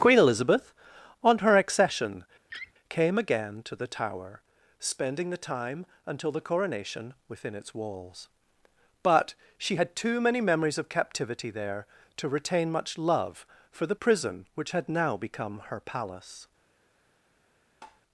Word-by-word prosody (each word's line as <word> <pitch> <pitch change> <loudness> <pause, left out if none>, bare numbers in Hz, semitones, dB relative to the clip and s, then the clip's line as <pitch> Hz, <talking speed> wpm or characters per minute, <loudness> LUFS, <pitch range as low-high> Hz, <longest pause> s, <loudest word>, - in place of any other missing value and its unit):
Queen 245 +1 +10
Elizabeth, - - +6 0.5
on 235 0 +8
her 215 0 +7
accession, 180 - +3 0.7
came 165 +5 +3
again 110 - -1
to - - -9
the 125 - -6
Tower, 100 -4 -7 0.4
spending 175 +7 -2
the 180 - -3
time 135 +4 -6 0.2
until 155 0 -4
the 155 +1 -5
coronation 135 - -3
within 110 - -9
its 100 - -12
walls, 95 -5 -10 0.7
but - - +5 0.2
she 195 - -1
had 175 -1 0
too 235 +2 0
many 240 +1 +3
memories 160 -7 +2
of 160 - -4
captivity 120 -4 -3
there 105 -1 -6 0.3
to 155 - -3
retain 165 +3 0
much 160 +2 -3
love 165 0 0 0.2
for - - -3
the 205 - 0
prison 205 - +1
which 155 +2 -5
had 175 -2 -2
now 165 -2 +1
become 105 -2 -8
her - - -9
palace. 90 0 -9
155 Hz, 135 wpm, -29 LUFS, 110-180 Hz, 0.7 s, Queen